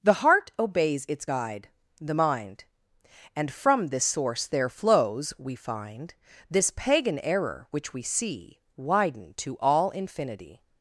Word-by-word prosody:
The 210 Hz, +1 st, +6 dB
heart 350 Hz, +8 st, +6 dB
obeys 160 Hz, -, 0 dB
its 150 Hz, 0 st, -6 dB
guide, 115 Hz, -8 st, -5 dB, 0.3 s
the 155 Hz, 0 st, -4 dB
mind: 135 Hz, -12 st, 0 dB, 0.7 s
And 150 Hz, -2 st, -3 dB
from 265 Hz, -, +3 dB
this 130 Hz, -1 st, 0 dB
source 130 Hz, -6 st, +1 dB
there 135 Hz, -4 st, 0 dB
flows, 150 Hz, -, +2 dB
we 130 Hz, 0 st, -8 dB
find, 115 Hz, +6 st, -10 dB, 0.4 s
This 195 Hz, 0 st, +5 dB
Pagan 270 Hz, -, +1 dB
error, 195 Hz, -3 st, -2 dB
which 150 Hz, -2 st, -6 dB
we 125 Hz, -, -8 dB
see 225 Hz, -, -3 dB, 0.2 s
Widen 165 Hz, -, 0 dB
to 135 Hz, -3 st, -6 dB
all 155 Hz, +7 st, +4 dB
infinity. 150 Hz, -, -9 dB
150 Hz, 140 wpm, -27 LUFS, 130-190 Hz, 0.7 s, The